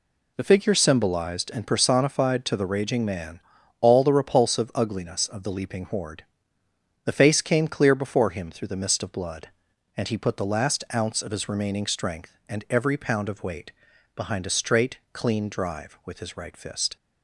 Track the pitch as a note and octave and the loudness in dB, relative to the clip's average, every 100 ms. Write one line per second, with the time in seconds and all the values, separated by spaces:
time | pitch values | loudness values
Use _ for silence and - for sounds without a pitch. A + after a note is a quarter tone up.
0 | _ _ _ - A#2+ G3 G#3+ G3 - C3 | _ _ _ -10 4 6 6 2 4 4
1 | G2+ F2+ E2+ F2 - A#2 G2 A2 - B2+ | 2 0 -4 -6 -6 -8 -2 0 4 2
2 | C#3 - C3 B2+ - G#2 F#2 G2+ G#2 A#2+ | 2 0 0 0 -2 -4 -2 -2 -2 -2
3 | A2 F#2 D#2+ E2 _ _ _ _ A#2 B2 | -2 -4 -8 -16 _ _ _ _ 6 8
4 | C3+ C#3 C3 C3+ A#2 - A2+ - A2+ F#2+ | 6 2 4 4 4 0 -2 -2 -2 -2
5 | F2 E2 - A2 G2+ F#2+ F#2+ F#2+ F2+ G#2 | -8 -6 -6 -6 -6 -6 -6 -8 -6 -8
6 | D#2+ D#2 _ _ _ _ _ _ _ _ | -8 -14 _ _ _ _ _ _ _ _
7 | - - C#3 D#3+ - D#3+ D#3 - C#3+ C3+ | -6 6 6 6 2 0 0 4 4 4
8 | C3+ C#3 G#2+ F2+ E2+ - G2+ F#2+ F#2+ - | 0 2 2 0 -10 -10 -8 -4 -2 -2
9 | F#2 - F2 D#2+ - _ _ _ _ - | -2 -6 -8 -10 -16 _ _ _ _ -6
10 | G2+ G#2+ B2+ - G2+ G#2 C#3 - - A#2 | -4 -2 -2 -2 -2 0 0 -2 -4 -2
11 | A2 - A2+ G2+ - G2+ G2+ G2+ G#2 - | -2 -4 -6 -6 -4 -4 -2 -2 -4 -4
12 | G2 E2 - _ - G#2+ - B2 C3 C#3+ | -6 -6 -14 _ -10 -10 0 0 0 -2
13 | - A2 G#2 G2+ G2 D#2+ - _ _ _ | -2 -2 -4 -6 -8 -10 -14 _ _ _
14 | _ - - G2 F#2 - - A#2 B2+ - | _ -12 -6 -6 -2 -4 2 2 2 -4
15 | _ - B2 A2 G#2 - F2+ D#2 D2 - | _ -4 -2 0 -2 -4 -4 -6 -12 -16
16 | - F2+ E2+ - E2 - - - - - | -14 -12 -12 -10 -14 -12 -14 -6 -6 -6
17 | _ _ | _ _